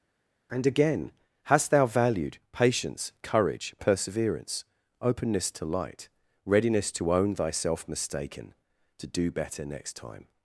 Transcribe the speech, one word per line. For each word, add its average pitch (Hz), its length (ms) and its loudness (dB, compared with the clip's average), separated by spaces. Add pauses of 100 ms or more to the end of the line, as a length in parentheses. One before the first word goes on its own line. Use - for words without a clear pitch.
(500)
And 131 160 0
again, 135 460 2 (320)
hast - 260 4
thou 139 160 8
valued 113 520 0 (120)
Patience, - 600 0 (100)
Courage, 87 560 0
Perseverance, 98 880 -2 (360)
Openness 117 520 -2
to - 120 -10
light; 80 440 -6 (360)
readiness 107 460 2
to 85 200 -2
own 95 240 2
thyself 82 540 -4
mistaken, 71 640 -8 (460)
to 78 80 -10
do 87 240 -2
better 78 340 -8
next 71 300 -10
time? 50 360 -18 (140)